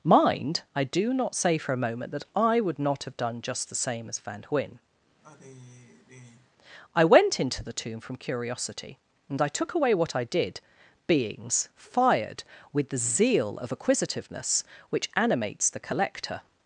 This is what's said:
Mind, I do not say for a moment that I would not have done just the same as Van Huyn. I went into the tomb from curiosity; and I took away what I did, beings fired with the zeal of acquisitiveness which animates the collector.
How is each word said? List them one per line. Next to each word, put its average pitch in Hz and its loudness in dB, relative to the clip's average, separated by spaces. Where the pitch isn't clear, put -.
Mind, 165 4
I 143 0
do 202 0
not 254 -4
say 165 2
for - -4
a 123 -2
moment 120 -4
that 147 -8
I 226 2
would 175 -2
not 143 0
have 131 -10
done 117 -4
just - -6
the 120 -12
same 117 -4
as 98 -8
Van 104 -10
Huyn. 120 -2
I 165 6
went 330 8
into 131 -2
the 117 -10
tomb 113 -8
from 127 -10
curiosity; 120 -8
and 139 -4
I 147 4
took - -4
away 285 4
what 165 0
I 127 0
did, 120 -2
beings 113 0
fired 143 0
with 143 0
the 139 -4
zeal 123 2
of 123 -8
acquisitiveness - -2
which - -2
animates 165 0
the - -6
collector. - -4